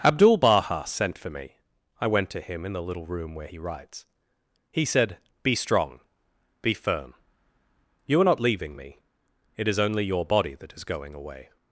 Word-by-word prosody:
Abdul 205 +10 +8
Baha 110 - +5
sent - - -2
for - - -10
me. 70 -2 -13 0.4
I 115 - 0
went 100 -3 +1
to - - -7
him 85 -1 -9
in 100 - -6
the 90 - -5
little 85 -1 -8
room 80 -2 -8
where 75 -1 -11
he 85 - -15
writes. 85 -2 -11 0.7
He - - 0
said - - +2 0.3
"Be - - +4
strong! 60 -1 0 0.6
Be - - +2
firm! 65 -1 -4 0.9
You 155 +6 +4
are 185 - +6
not 170 -8 +4
leaving 105 -11 -1
me; 70 0 -17 0.6
it 110 - -4
is 105 -1 +2
only 105 0 +1
your 95 -3 -1
body 105 -8 +1
that - - -18
is - - -12
going 75 +1 -8
away. 70 -2 -14
90 Hz, 185 wpm, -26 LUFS, 75-110 Hz, 0.9 s, Abdul